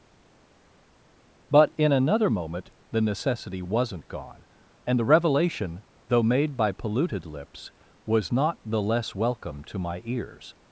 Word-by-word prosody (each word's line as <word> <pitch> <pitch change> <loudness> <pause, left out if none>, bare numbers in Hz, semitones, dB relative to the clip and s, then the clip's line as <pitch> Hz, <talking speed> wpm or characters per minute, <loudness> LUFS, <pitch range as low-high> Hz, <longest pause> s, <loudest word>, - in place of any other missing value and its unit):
But 150 +1 +7
in 150 -1 +4
another 150 - +3
moment 90 -4 -4 0.2
the 115 - 0
necessity 105 -3 -2
wasn't 100 - -3
gone; - - -12 0.4
and 125 0 +2
the 115 - 0
revelation, 140 - +3 0.3
though 120 -1 +4
made 135 +5 +2
by 105 -4 +1
polluted 105 - -3
lips, 75 -3 -13 0.3
was 110 -5 0
not 150 +7 +1
the 110 -1 -1
less 110 0 -1
welcome 105 -10 -3
to 100 - -9
my 85 0 -5
ears. 120 +1 -7
115 Hz, 135 wpm, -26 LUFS, 95-135 Hz, 0.4 s, But